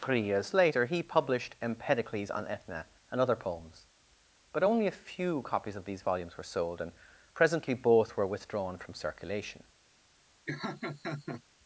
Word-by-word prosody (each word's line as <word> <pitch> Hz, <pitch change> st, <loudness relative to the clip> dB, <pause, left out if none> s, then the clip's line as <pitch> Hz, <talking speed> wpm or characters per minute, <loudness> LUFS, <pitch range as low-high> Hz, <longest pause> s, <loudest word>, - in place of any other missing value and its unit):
Three 125 Hz, -3 st, +2 dB
years 100 Hz, -, 0 dB
later 160 Hz, -10 st, +6 dB
he 175 Hz, +3 st, 0 dB
published 130 Hz, -8 st, +1 dB
Empedocles 115 Hz, -2 st, -1 dB
on -, -, -3 dB
Etna -, -, -7 dB, 0.2 s
and 125 Hz, -, -2 dB
other 130 Hz, -3 st, +5 dB
Poems; 80 Hz, -6 st, -8 dB, 0.6 s
but -, -, -1 dB
only 215 Hz, +2 st, +5 dB
a 205 Hz, +2 st, -2 dB
few 180 Hz, -7 st, -2 dB
copies 105 Hz, -3 st, -3 dB
of 100 Hz, -, -10 dB
these 100 Hz, -1 st, -8 dB
volumes 90 Hz, -2 st, -2 dB
were -, -, -10 dB
sold, 85 Hz, 0 st, -3 dB
and -, -, -6 dB, 0.4 s
presently 165 Hz, -5 st, +4 dB
both 115 Hz, -1 st, +6 dB
were -, -, +3 dB
withdrawn 95 Hz, -1 st, -4 dB
from -, -, -14 dB
circulation. 105 Hz, 0 st, -6 dB
115 Hz, 145 wpm, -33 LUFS, 100-160 Hz, 0.6 s, later